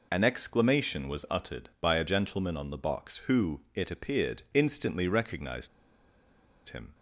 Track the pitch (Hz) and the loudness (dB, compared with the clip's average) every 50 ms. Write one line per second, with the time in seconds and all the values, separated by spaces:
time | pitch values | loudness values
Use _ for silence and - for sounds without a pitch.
0 | _ _ - 92 104 123 123 - - - - 117 113 123 139 147 131 - - 73 | _ _ 0 4 4 2 2 0 -6 0 2 4 4 6 4 2 2 -2 -4 -6
1 | 67 67 71 73 - - - 87 - - - 60 - - _ _ - 82 82 82 | -6 -4 -6 -6 -4 -4 -4 -4 -4 -6 -10 -10 -10 -14 _ _ 2 2 4 4
2 | 80 80 95 98 101 95 - 98 95 90 82 73 71 71 73 73 - 78 69 - | 2 2 2 0 0 0 -2 -2 -2 -2 -2 -4 -6 -6 -8 -4 -2 -4 -4 -4
3 | - - - - - - 127 123 104 82 73 71 - _ _ 101 90 - 87 - | -6 -10 -12 -8 0 2 4 4 4 2 -2 -6 -10 _ _ -4 -4 -4 -4 -8
4 | - - 143 123 80 62 58 - - _ - 139 151 147 147 - - 110 - 87 | -6 -2 0 0 0 0 -2 -8 -14 _ 2 2 4 4 0 0 -2 -2 0 0
5 | 90 90 95 113 113 - - 71 71 65 62 60 - - _ _ _ _ _ _ | 0 2 2 0 0 -2 -8 -8 -8 -8 -8 -8 -8 -10 _ _ _ _ _ _
6 | _ _ _ _ _ _ _ _ _ _ _ _ _ - - 60 - - - _ | _ _ _ _ _ _ _ _ _ _ _ _ _ -14 -12 -12 -14 -14 -18 _